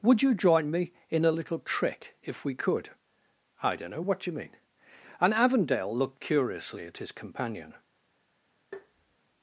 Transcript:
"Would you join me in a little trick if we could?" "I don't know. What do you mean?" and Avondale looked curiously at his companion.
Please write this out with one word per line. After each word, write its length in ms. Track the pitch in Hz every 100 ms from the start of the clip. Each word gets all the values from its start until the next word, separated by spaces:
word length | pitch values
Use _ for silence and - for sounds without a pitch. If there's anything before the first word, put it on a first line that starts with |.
"Would 200 | 208 233
you 100 | 269
join 380 | 202 190 160 151
me 220 | 165 170 _ _
in 160 | 165
a 60 | 165
little 300 | 160 - 160
trick 580 | - - 165 - - _
if 220 | - -
we 100 | 143
could?" 360 | 131 - 131 - - _ _ _ _ _ _
"I 140 | 120
don't 160 | 87 87
know. 100 | 113
What 220 | 180 196
do 100 | -
you 60 | 156
mean?" 180 | 85 - _ _ _ - - -
and 140 | 190
Avondale 640 | 214 247 247 143 120 95 117
looked 240 | 135 _
curiously 640 | - 151 123 90 - - 87
at 120 | -
his 120 | -
companion. 640 | - 98 - 120 101 76 - _ _ _ _ _ _ _ _ _ 392 _ _ _ _ _ _